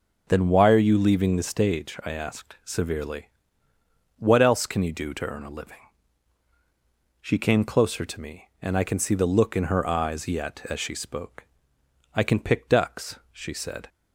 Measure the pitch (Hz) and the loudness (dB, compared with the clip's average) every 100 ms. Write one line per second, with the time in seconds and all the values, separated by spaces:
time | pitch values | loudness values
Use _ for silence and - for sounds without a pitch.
0 | _ _ _ 95 90 92 104 110 107 104 | _ _ _ 2 4 6 8 6 6 4
1 | 101 98 95 90 87 - 104 80 73 - | 4 2 2 0 -2 -2 0 -2 -8 -12
2 | - 78 78 - - - - - 82 78 | -10 -8 -8 -10 -20 -20 -8 -6 -4 -4
3 | 73 76 - _ _ _ _ _ _ _ | -6 -10 -14 _ _ _ _ _ _ _
4 | _ _ 110 120 127 117 - 101 87 78 | _ _ 4 6 6 4 -2 -2 -2 -4
5 | 78 69 - 73 71 76 73 - _ _ | -8 -6 -8 -8 -12 -14 -16 -20 _ _
6 | _ _ _ _ _ _ _ _ _ _ | _ _ _ _ _ _ _ _ _ _
7 | _ _ - 104 - 110 104 - 110 - | _ _ -2 0 2 2 2 2 2 -2
8 | 85 - 76 78 _ _ 95 95 92 - | -10 -10 -14 -16 _ _ -4 -2 -2 -2
9 | - 98 90 98 110 - 87 95 82 82 | -2 0 2 2 2 0 0 -2 0 -2
10 | 80 80 - 85 73 - - 80 - - | -2 -6 -6 -6 -6 -12 -10 -8 -8 -10
11 | - 76 87 - _ _ _ _ _ _ | -10 -12 -12 -18 _ _ _ _ _ _
12 | _ 107 107 110 - 123 _ 120 - - | _ -2 0 0 0 -2 _ 2 2 -10
13 | - - _ - - - - - - _ | -16 -16 _ -16 -12 -10 -10 -12 -16 _
14 | _ | _